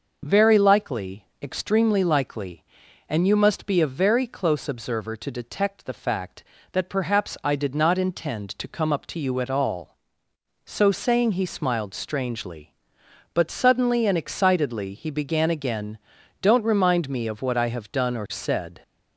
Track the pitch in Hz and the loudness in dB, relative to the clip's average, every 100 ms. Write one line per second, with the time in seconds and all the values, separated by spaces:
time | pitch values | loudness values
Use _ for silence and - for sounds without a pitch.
0 | _ _ 139 202 220 214 202 208 - 120 | _ _ 2 4 6 6 6 4 2 -6
1 | 95 98 _ _ 139 - - 220 226 202 | -6 -10 _ _ -10 -10 0 2 4 2
2 | 180 147 135 117 95 85 _ _ - - | 2 2 0 -6 -8 -10 _ _ -20 -20
3 | _ 156 185 208 208 - - 185 151 131 | _ 0 2 4 4 2 0 2 2 2
4 | 196 233 254 - 170 151 - 120 - 113 | 2 2 -2 -2 0 0 -2 -6 -4 -4
5 | 101 110 - 120 120 - 196 _ - 123 | -4 -6 -6 -8 -10 -4 -4 _ -12 -6
6 | - 104 92 - _ - _ 185 185 196 | -4 -4 -6 -14 _ -20 _ -4 -2 -4
7 | 156 202 202 - 143 147 139 143 156 180 | 0 0 -2 -6 -2 0 -2 2 2 2
8 | 185 185 156 110 101 - - - 156 151 | -2 -4 -6 -6 -8 -10 -12 -4 -2 -2
9 | - 175 139 127 123 135 127 92 78 _ | -4 -6 -2 -2 -2 0 0 -2 -10 _
10 | _ _ _ _ _ _ - - 202 190 | _ _ _ _ _ _ -16 2 2 4
11 | - 240 240 185 185 - 143 117 101 - | 0 2 2 0 -4 -2 -2 -2 -4 -8
12 | - 143 123 113 95 80 76 _ _ _ | -6 -4 -2 -6 -8 -12 -16 _ _ _
13 | _ - _ - 165 - 254 240 247 240 | _ -20 _ -2 -2 2 2 4 2 2
14 | 220 180 - - 190 180 139 113 98 101 | 2 0 -2 0 2 4 0 -2 -6 -6
15 | 160 143 139 160 160 160 135 110 104 107 | -6 -6 -2 0 0 0 -2 -4 -6 -10
16 | _ _ _ _ 190 240 214 208 180 175 | _ _ _ _ 2 2 2 2 4 2
17 | 139 131 113 107 127 120 120 120 107 135 | 0 -4 -4 -2 -2 0 0 -2 -4 -2
18 | 127 120 104 - - 117 85 85 _ _ | -2 -2 -6 -6 -2 -2 -4 -14 _ _
19 | _ | _